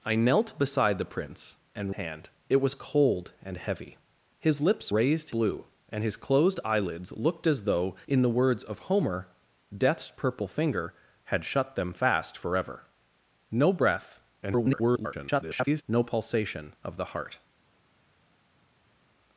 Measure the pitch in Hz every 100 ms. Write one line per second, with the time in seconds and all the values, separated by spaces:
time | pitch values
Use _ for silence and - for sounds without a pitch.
0 | 113 110 117 170 240 - 139 - 107 95
1 | 90 - 71 - - - _ 110 98 98
2 | 82 80 - _ _ 135 131 - - 147
3 | 139 92 - _ 95 90 - 92 - -
4 | _ _ _ _ 160 139 151 220 - 107
5 | 131 160 - 113 107 78 - _ _ 107
6 | 107 - - 135 175 190 110 110 92 85
7 | 90 - 131 160 165 135 101 87 92 -
8 | - 135 127 120 131 117 - 104 - 202
9 | 135 90 92 _ _ _ _ 101 127 165
10 | - - 131 - 98 - 160 98 85 -
11 | _ _ - 92 - 139 131 - 90 87
12 | 127 87 - - 90 92 87 - - _
13 | _ _ _ _ _ 113 156 180 117 87
14 | - - _ _ 98 120 117 135 117 123
15 | 107 - - 143 135 - - 151 - 117
16 | 120 117 - 113 104 - 76 - - 87
17 | 90 - - - _ _ _ _ _ _
18 | _ _ _ _ _ _ _ _ _ _
19 | _ _ _